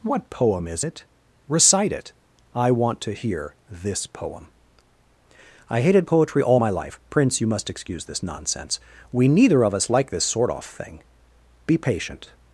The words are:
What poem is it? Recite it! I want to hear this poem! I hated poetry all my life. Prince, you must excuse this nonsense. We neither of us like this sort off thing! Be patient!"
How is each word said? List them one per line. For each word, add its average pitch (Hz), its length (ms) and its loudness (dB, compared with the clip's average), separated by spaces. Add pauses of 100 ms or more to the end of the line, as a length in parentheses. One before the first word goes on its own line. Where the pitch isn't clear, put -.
What 226 280 -4
poem 92 360 0
is 82 160 -6
it? - 240 -8 (440)
Recite 180 420 2
it! - 220 -8 (420)
I 123 160 2
want 117 300 0
to 107 120 -6
hear 90 420 -6 (160)
this 95 360 -6
poem! 80 420 -12 (1200)
I 117 100 0
hated 180 260 4
poetry 156 360 2
all 123 180 4
my 113 100 2
life. 80 300 -6 (120)
Prince, 135 300 2
you 113 60 0
must 107 240 -2
excuse - 340 -10
this - 180 -10
nonsense. 78 580 -8 (320)
We 127 160 4
neither 165 340 6
of 101 100 4
us 95 160 -2
like 131 220 2
this 87 140 -4
sort 113 260 -2
off - 160 -8
thing! - 360 -16 (640)
Be 165 120 2
patient!" 85 540 -6 (220)